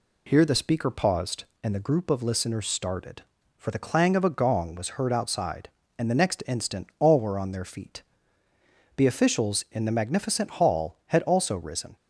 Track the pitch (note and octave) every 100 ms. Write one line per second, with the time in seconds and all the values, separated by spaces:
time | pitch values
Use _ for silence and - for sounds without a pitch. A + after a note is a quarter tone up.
0 | _ _ - C#3+ D#3+ B2+ - D#3+ C3+ -
1 | A2 F2 F2 - - _ A2+ G2+ G2+ D#3+
2 | F3 C3+ A#2 A#2 A#2 A2 - - F#2 F#2
3 | - - _ _ _ _ - A2+ - D#3+
4 | F3 F#3+ F#3 C3+ B2+ G#2+ E2+ E2+ F#2+ -
5 | C3 A#2+ A2+ - F2 - - _ _ -
6 | A#2 A#2+ D3 - - B2 - G2 F#2 _
7 | D3+ D3 A2 G2 G2 F#2+ F2+ - - -
8 | _ _ _ _ _ _ _ _ _ -
9 | C3 - B3+ - G#2+ G2+ - A2+ A2 A2+
10 | A2 F#3 G#3+ - G#3 - E3 E2 D#2+ _
11 | _ E3 - F#3 - F#2+ D#2 D#2+ - -